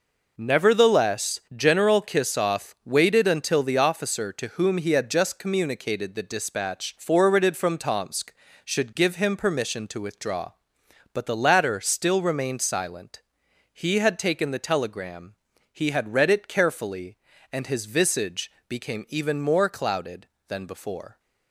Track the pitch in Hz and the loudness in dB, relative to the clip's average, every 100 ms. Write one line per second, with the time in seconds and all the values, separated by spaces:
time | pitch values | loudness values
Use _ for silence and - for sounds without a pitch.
0 | _ _ _ - 113 143 196 220 226 185 | _ _ _ -10 0 4 6 6 6 6
1 | 110 98 - - _ 117 147 175 208 214 | 2 0 -6 -8 _ 2 4 4 4 2
2 | 202 165 127 - 104 101 - _ - 135 | 2 -2 0 0 0 0 -4 _ 2 4
3 | 180 220 190 160 - 156 131 127 143 160 | 6 6 4 0 2 0 2 2 2 0
4 | 143 - 104 - 117 - 185 185 165 147 | -6 -4 -6 -8 -10 -2 0 0 2 0
5 | 123 156 185 - 196 190 160 120 - 104 | 2 0 0 -4 -4 -2 -2 -4 -4 -4
6 | 98 104 95 110 - 107 95 92 - - | -4 -8 -8 -8 -6 -4 -6 -6 -10 -10
7 | - 165 196 196 185 165 180 165 143 107 | 2 4 6 4 2 0 -4 -2 -2 -4
8 | 92 - - _ _ - - - 120 110 | -4 -8 -10 _ _ -20 -6 -4 -4 0
9 | 180 175 202 196 208 147 113 120 107 117 | 0 2 -2 0 -2 0 -4 -6 -8 -8
10 | 101 - 110 90 85 _ _ _ _ _ | -10 -8 -6 -6 -8 _ _ _ _ _
11 | _ - 120 113 135 180 147 98 - - | _ -6 -4 0 4 4 4 -2 -2 -2
12 | 170 190 175 151 131 127 - 101 90 87 | 0 2 0 -2 -4 -4 -4 -4 -6 -10
13 | - - _ _ _ _ _ - 170 208 | -18 -20 _ _ _ _ _ -6 0 2
14 | 220 180 190 156 147 131 - 160 117 104 | 2 0 -4 -2 -4 -4 -2 -2 -2 -6
15 | 92 87 87 _ _ _ _ - 151 143 | -10 -12 -18 _ _ _ _ -4 -2 -2
16 | 107 120 156 202 - 202 170 - 107 92 | -2 2 2 2 0 0 0 0 -8 -8
17 | 90 _ _ _ _ 135 131 131 107 131 | -12 _ _ _ _ -8 -4 -6 -2 0
18 | 180 - 98 90 - _ _ 120 - 110 | 0 0 -4 -6 -10 _ _ -10 -8 -10
19 | - 151 147 147 143 170 196 - 120 95 | -6 -4 -2 -2 2 2 2 -2 -2 -2
20 | 87 90 _ _ _ 98 92 95 - 90 | -6 -16 _ _ _ -10 -8 -10 -10 -10
21 | - _ _ _ _ | -12 _ _ _ _